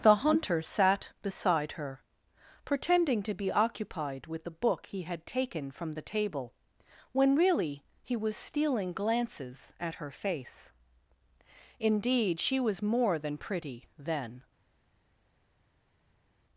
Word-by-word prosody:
The 210 +4 +8
hunter 305 - +3
sat 195 +3 +3
beside 180 -6 +1
her 135 -2 -7 0.6
pretending 285 -4 +3
to 205 +1 -3
be 195 -2 -2
occupied 185 - -1
with 160 +1 -7
the 170 -2 -8
book 235 - +1
he 190 -2 -6
had 170 -1 -7
taken 170 - -3
from 165 +2 -6
the 155 0 -6
table 185 - -3 0.6
when 270 +1 +5
really 285 - +3 0.2
he 250 - -3
was 215 -1 -1
stealing 255 -12 +1
glances 200 - -2
at 170 -1 -4
her 145 -3 -8
face. 160 -5 -5 1.1
Indeed, 220 -4 +3
she 265 -1 +3
was 215 -7 0
more 210 -5 +2
than 150 0 -4
pretty 150 - -6
then. 140 -5 -5
190 Hz, 125 wpm, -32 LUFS, 155-235 Hz, 1.1 s, The